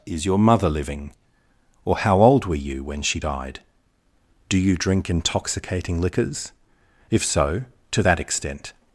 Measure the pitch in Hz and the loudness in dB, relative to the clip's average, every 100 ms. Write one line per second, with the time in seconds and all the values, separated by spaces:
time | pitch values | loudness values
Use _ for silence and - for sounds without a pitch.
0 | - 85 90 98 110 113 90 76 69 71 | -8 -4 0 4 4 4 2 -2 -4 -8
1 | 73 _ _ _ _ _ _ _ - 90 | -12 _ _ _ _ _ _ _ -4 0
2 | 107 95 113 135 95 76 69 67 69 73 | 2 6 8 6 2 -4 -4 -8 -8 -6
3 | - 85 78 69 65 - _ _ _ _ | -4 -4 -4 -6 -8 -14 _ _ _ _
4 | _ _ _ _ _ 95 95 90 98 95 | _ _ _ _ _ 0 2 0 0 0
5 | 92 85 - 98 - - - 92 90 85 | 0 -2 0 -4 -4 -8 -6 -6 -4 -2
6 | 90 - - 147 - _ _ _ _ _ | -2 0 -2 -6 -14 _ _ _ _ _
7 | _ 113 - - 71 90 131 _ _ - | _ -2 0 0 0 -2 -8 _ _ 2
8 | 90 85 - - 73 69 - _ _ | 2 2 -2 -6 -6 -10 -14 _ _